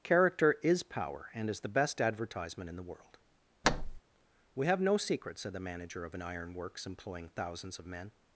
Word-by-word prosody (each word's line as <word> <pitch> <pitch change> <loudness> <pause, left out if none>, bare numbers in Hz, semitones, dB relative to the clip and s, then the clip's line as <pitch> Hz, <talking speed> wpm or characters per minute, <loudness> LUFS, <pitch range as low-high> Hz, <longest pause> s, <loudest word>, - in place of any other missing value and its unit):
Character 170 -3 +7
is 175 +3 +5
power, - - -6
and 110 -1 -3
is 100 -4 -2
the - - -6
best 140 +7 +3
advertisement 105 -6 -2
in 85 - -10
the 90 - -9
world. 90 - -15 1.4
"We 135 +4 0
have 185 +1 +5
no 195 +2 +6
secret," 205 - -2
said 105 - -6
the 95 - -7
manager 90 -1 -7
of 85 - -11
an 90 - -6
iron 85 0 -7
works 90 +1 -7
employing 90 -3 -9
thousands 85 +2 -6
of 90 - -16
men. 90 +3 -10
95 Hz, 185 wpm, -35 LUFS, 85-135 Hz, 1.4 s, Character